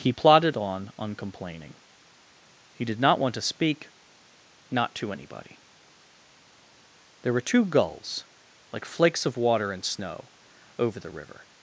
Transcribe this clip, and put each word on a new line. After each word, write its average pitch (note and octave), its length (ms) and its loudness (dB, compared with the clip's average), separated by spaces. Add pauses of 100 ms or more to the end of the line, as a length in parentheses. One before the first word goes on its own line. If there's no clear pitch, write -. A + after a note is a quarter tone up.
He B2+ 100 4
plodded D#3 480 6
on F#2+ 400 -4
uncomplaining. F#2+ 760 -10 (1000)
He A#2+ 120 -6
did A2 160 -4
not D3 180 4
want C3 160 0
to A2 60 -6
speak, - 480 -2 (800)
not B2 240 -2
to G#2+ 160 -8
anybody. - 480 -14 (1700)
There B2 80 0
were A#2+ 80 2
two B3 240 4
gulls, B2+ 580 0 (500)
like A2 120 -8
flakes - 400 0
of B2 120 -2
water A2+ 360 2
and F#2 100 -8
snow, - 440 -8 (520)
over A2 220 0
the E2 100 -12
river. - 380 -16 (140)